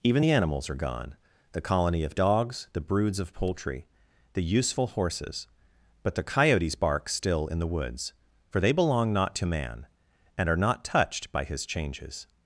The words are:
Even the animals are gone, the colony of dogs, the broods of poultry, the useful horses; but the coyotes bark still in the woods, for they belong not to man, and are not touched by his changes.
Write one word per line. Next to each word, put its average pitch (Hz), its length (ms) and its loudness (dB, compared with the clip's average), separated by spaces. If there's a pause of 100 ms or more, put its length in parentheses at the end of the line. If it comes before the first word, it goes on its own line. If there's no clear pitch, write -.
Even 123 200 4
the 160 100 4
animals 80 380 2
are 71 60 -4
gone, 65 400 -6 (380)
the 90 80 -4
colony 87 420 2
of 73 120 -6
dogs, 107 580 0
the - 80 -4
broods 101 380 0
of 92 140 -6
poultry, 85 520 -4 (480)
the 92 100 0
useful 120 440 2
horses; - 600 -4 (560)
but 104 120 -2
the 92 80 0
coyotes 117 520 4
bark 76 360 0
still 80 380 0
in 82 120 -4
the 82 80 0
woods, 78 460 -6 (380)
for 98 100 0
they 104 120 4
belong 127 400 2
not 95 240 2
to 92 100 -2
man, 65 400 -4 (500)
and - 120 2
are 82 80 4
not 104 280 0
touched - 480 -2
by 69 120 -4
his - 200 -6
changes. 71 640 -8 (180)